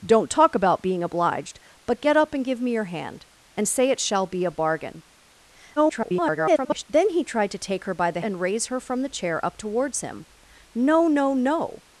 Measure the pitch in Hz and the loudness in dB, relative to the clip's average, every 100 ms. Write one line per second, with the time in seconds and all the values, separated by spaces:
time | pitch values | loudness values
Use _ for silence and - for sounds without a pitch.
0 | 180 220 156 - 320 220 185 165 185 185 | 4 4 4 4 4 4 2 2 0 -2
1 | 170 170 170 139 147 - - - - 240 | -2 0 0 0 -8 -18 -20 -12 -4 0
2 | 294 302 302 285 254 240 247 226 196 165 | 2 4 2 -2 -4 -2 -2 -2 -4 -8
3 | 139 - - _ _ - 208 - 262 254 | -10 -14 -20 _ _ -4 -2 2 2 2
4 | - 196 185 180 180 156 156 160 143 160 | 0 -2 -2 -2 -2 0 0 0 -6 -14
5 | - _ _ _ _ - - 294 302 - | -20 _ _ _ _ -20 -6 2 2 2
6 | 220 247 339 302 320 320 233 - - 302 | -2 0 0 0 2 2 2 -4 0 2
7 | 403 339 269 233 202 190 - 190 - 175 | 2 0 -2 -2 -2 -4 -6 -6 -4 -2
8 | 175 170 208 180 180 220 - 254 - 254 | -2 0 -4 -2 -2 -2 -4 -6 -4 -4
9 | 277 - 175 160 175 - 214 226 277 - | -4 -6 -4 -2 -4 -6 -4 -2 -2 -4
10 | 143 107 160 _ - - - 226 262 320 | -10 -12 -18 _ -20 -20 -10 0 2 4
11 | 339 285 277 269 254 320 208 - _ _ | 4 4 2 2 0 0 -4 -10 _ _